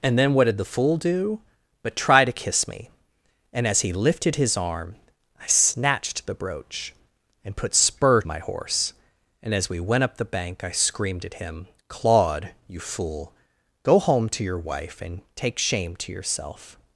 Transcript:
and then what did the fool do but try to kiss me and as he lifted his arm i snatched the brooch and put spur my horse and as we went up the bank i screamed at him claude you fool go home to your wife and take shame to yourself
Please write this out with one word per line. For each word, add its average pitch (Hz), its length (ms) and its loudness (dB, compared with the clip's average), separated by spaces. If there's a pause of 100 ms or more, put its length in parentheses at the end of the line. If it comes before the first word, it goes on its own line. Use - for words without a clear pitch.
and 123 140 4
then 139 160 6
what 131 120 6
did 110 120 2
the 101 80 -2
fool 147 320 2
do 185 420 -2 (440)
but 117 120 -6
try 135 280 6
to 123 80 2
kiss - 360 -2
me - 240 -14 (600)
and 120 160 0
as 101 140 2
he 98 120 -2
lifted 139 420 0
his 131 220 2
arm 85 380 -6 (460)
i - 60 -14
snatched - 800 0
the 101 80 -4
brooch - 580 -8 (500)
and 101 120 -10
put - 180 -4
spur - 540 4
my 80 120 -6
horse - 560 -4 (500)
and 110 100 -2
as 98 160 0
we 87 100 -4
went 113 240 2
up 123 140 -2
the 117 80 -4
bank 90 380 -6
i 90 80 -6
screamed 92 540 -2
at - 100 -12
him 85 320 -10 (220)
claude 98 600 2 (180)
you 87 100 -12
fool 80 540 -6 (500)
go 165 160 6
home 123 300 2
to - 140 -6
your 90 160 -4
wife 76 420 -8
and 90 200 -10 (140)
take - 240 -4
shame 87 380 -2
to - 160 -10
yourself - 680 -10 (160)